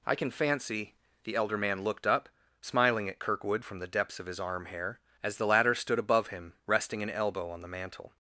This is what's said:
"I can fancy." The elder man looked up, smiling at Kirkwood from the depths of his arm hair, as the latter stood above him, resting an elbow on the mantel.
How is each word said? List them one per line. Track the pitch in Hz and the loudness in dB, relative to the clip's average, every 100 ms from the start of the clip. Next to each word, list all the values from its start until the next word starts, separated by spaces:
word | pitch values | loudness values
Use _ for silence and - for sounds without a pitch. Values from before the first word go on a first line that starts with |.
"I | - | -2
can | 139 139 | 0 -2
fancy." | - 151 143 - 110 104 _ _ _ | 0 0 0 -2 -6 -8 _ _ _
The | - | -4
elder | 110 107 104 | 0 0 2
man | 104 95 | 0 2
looked | 101 - 104 | 0 0 2
up, | 131 - _ _ _ | 2 0 _ _ _
smiling | - 127 123 113 101 | -2 4 4 4 -2
at | - | -4
Kirkwood | - 101 104 107 | -2 -2 0 -2
from | - 95 | -2 -10
the | 90 | -2
depths | 104 101 - | -2 -2 -4
of | |
his | 92 90 | -10 -6
arm | 90 90 | -4 -6
hair, | 90 87 90 120 _ _ | -8 -6 -8 -8 _ _
as | 104 101 | -6 0
the | |
latter | 107 107 120 | 6 6 6
stood | 120 - 117 | 2 0 0
above | 107 113 104 | 4 2 2
him, | 95 85 - | -10 -12 -14
resting | - 107 - 107 | 2 2 2 -4
an | 104 | -4
elbow | 90 107 92 85 | 0 -2 -2 -6
on | 85 | -6
the | 87 | -8
mantel. | 92 92 - - _ _ | -8 -8 -10 -16 _ _